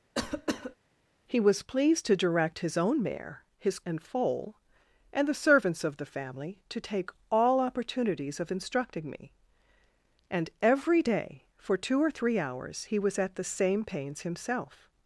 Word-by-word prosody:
He 245 - +2
was 205 -2 +5
pleased 295 +5 +3
to 200 -4 +6
direct 170 -3 +2
his 170 -2 -3
own 215 - +3
mare, - - -7 0.2
his 195 -3 -1
and 165 -3 -4
foal, 215 +3 -2 0.6
and 280 +1 +2
the 300 - +1
servants 245 - +5
of 155 -4 -2
the 145 0 -8
family, 135 +9 -9
to 230 - -6
take 200 -5 -4 0.2
all 235 +4 +6
opportunities 230 - -2
of 175 0 -4
instructing 190 - -3
me; - - -15 1.0
and 170 -4 -2
every 275 +9 +5
day, 195 - -2
for 195 - 0
two 260 +8 +1
or 320 0 +3
three 235 -4 0
hours, 130 -7 -5
he 215 -2 -1
was 200 -1 0
at 190 -1 -1
the 185 - -3
same 195 +3 +1
pains 145 -6 -7
himself. 180 +8 -5
195 Hz, 155 wpm, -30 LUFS, 170-245 Hz, 1.0 s, to